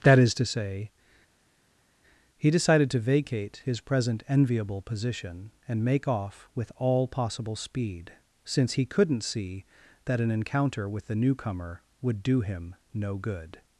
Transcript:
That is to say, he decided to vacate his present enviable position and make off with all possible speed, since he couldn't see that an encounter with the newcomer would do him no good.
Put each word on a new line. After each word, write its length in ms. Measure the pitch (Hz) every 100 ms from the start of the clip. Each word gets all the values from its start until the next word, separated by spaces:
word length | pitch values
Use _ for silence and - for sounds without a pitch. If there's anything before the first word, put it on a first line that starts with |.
That 160 | 143 131
is 140 | 120
to 100 | -
say, 460 | 120 120 101 98 104 _ _ _ _ _ _ _ _ _ _ _ _ _ _ _
he 120 | 151
decided 400 | 170 - 156 139
to 80 | 127
vacate 640 | 110 143 143 113 101 -
his 160 | - 117
present 420 | - 135 120 110 -
enviable 520 | 139 135 117 101 98
position 720 | - 110 123 113 92 87 104 _ -
and 160 | 113
make 240 | 120 139 -
off 400 | 113 98 - -
with 180 | - 110 -
all 300 | 127 127 127
possible 480 | - 117 - 113
speed, 580 | 107 - 127 113 87 85 - _ _
since 280 | - - 143
he 140 | - 127
couldn't 360 | - 185 120
see 440 | - 113 95 95 - _ - _ -
that 140 | 123
an 100 | 117
encounter 580 | 110 107 139 143 - 101
with 180 | 104 -
the 80 |
newcomer 680 | 110 127 135 113 90 87 85 _ _
would 220 | 123 110
do 180 | 131 131
him 340 | 101 90 85 - _
no 220 | 110 101 98
good. 440 | 110 95 80 - _